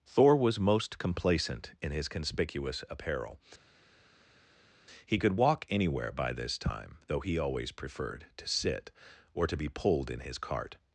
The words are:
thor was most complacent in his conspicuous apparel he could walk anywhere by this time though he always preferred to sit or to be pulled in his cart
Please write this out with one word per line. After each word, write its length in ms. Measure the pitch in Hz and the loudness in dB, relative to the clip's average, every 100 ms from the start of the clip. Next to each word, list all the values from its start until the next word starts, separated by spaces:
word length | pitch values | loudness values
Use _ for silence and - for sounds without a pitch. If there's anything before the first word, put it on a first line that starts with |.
thor 300 | _ - 139 | _ 8 8
was 240 | 147 120 107 | 8 4 4
most 380 | 98 107 - - | 4 4 0 -4
complacent 760 | 90 87 90 82 - 62 - - | -4 0 2 2 0 -8 -12 -10
in 100 | 76 | -6
his 180 | 73 73 | -4 -4
conspicuous 760 | - 76 - 82 69 69 69 - | -6 -6 -4 -4 -4 -6 -8 -10
apparel 500 | 69 82 69 55 - _ - _ _ _ _ _ _ _ _ _ _ _ _ - - | -10 -6 -6 -6 -12 _ -20 _ _ _ _ _ _ _ _ _ _ _ _ -20 -20
he 120 | - 107 | -2 2
could 220 | 107 95 | 2 4
walk 280 | 131 156 - | 4 2 0
anywhere 420 | 104 90 67 57 | 0 2 0 -4
by 220 | 64 64 | -4 -4
this 240 | 60 60 - | -4 -6 -2
time 400 | 55 53 50 - - | -2 -4 -12 -20 -6
though 140 | 71 | -4
he 180 | 95 80 | -2 -2
always 320 | 71 65 60 | 0 -2 -6
preferred 560 | - 67 - 69 - - - | -10 -12 -6 -8 -8 -16 -12
to 100 | - | -4
sit 440 | - 98 53 - _ - - _ | -2 0 -4 -8 _ -20 -20 _
or 140 | 87 82 | -2 0
to 100 | 71 | 0
be 120 | 73 | -4
pulled 420 | - 107 76 60 | 0 2 2 0
in 80 | 60 | -6
his 180 | 67 62 | -8 -10
cart 400 | - 64 - - _ | -4 -4 -6 -14 _